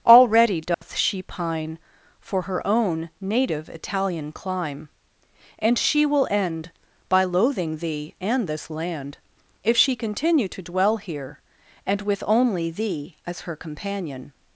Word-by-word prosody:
Already 230 -6 +9
doth 170 +1 -4
she 190 - +1
pine 165 -3 -4 0.4
for 190 -2 -2
her 185 -1 -3
own 180 -7 +1
native 195 - -1
Italian 170 -2 -3
clime; 155 -5 -5 0.7
and 230 +2 +3
she 300 +3 +4
will 290 -2 +3
end 180 -5 -1 0.4
by 185 0 +5
loathing 180 - +1
thee 155 -2 -5
and 225 +3 0
this 155 +1 -5
land, 155 -3 -5 0.4
if 230 +2 +3
she 265 0 +6
continue 245 - +1
to 185 - -10
dwell 190 +5 +2
here, 145 -8 -8 0.5
and 200 +1 0
with 205 -1 -1
only 210 -7 +2
thee 170 -5 -4
as 175 -1 -6
her 170 - -6
companion. 155 -4 -7
185 Hz, 135 wpm, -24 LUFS, 160-215 Hz, 0.7 s, Already